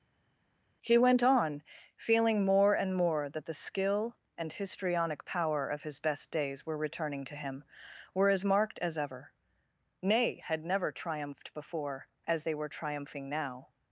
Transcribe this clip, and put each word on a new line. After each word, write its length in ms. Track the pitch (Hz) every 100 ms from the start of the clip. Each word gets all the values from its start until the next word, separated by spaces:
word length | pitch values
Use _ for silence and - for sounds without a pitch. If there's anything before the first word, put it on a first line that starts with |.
| _ _ _ _ _ _ _ _
He 140 | - 233
went 260 | 247 247
on, 380 | 247 269 160 147 - - -
feeling 480 | _ - 226 226 214
more 300 | 196 196 202
and 240 | 202 190 185
more 320 | 175 156 143
that 160 | 156
the 80 | 160
skill 640 | 160 - - 196 202 233 - _ -
and 120 | 160
histrionic 760 | - 196 - 185 175 165 151 -
power 420 | 180 160 151 135
of 140 | 147
his 160 | 156 147
best 320 | 156 143 -
days 340 | 160 139 139
were 140 | - 156
returning 440 | 151 - 156 139
to 120 | 135 147
him, 280 | 143 135 - - - - -
were 160 | 190 196
as 120 | 190
marked 360 | 196 196 214 -
as 180 | 175 156
ever 340 | 147 127 - _ _ _ _ _ _ _
nay, 400 | 190 226 220 127
had 220 | - 160
never 260 | 165 190 170
triumphed 600 | - 175 151 143 143 -
before 540 | 156 - 165 143 135 - _ -
as 200 | 165
they 100 | 160
were 140 | 151 151
triumphing 600 | - 151 147 143 143 139
now. 420 | 151 139 127 - _ _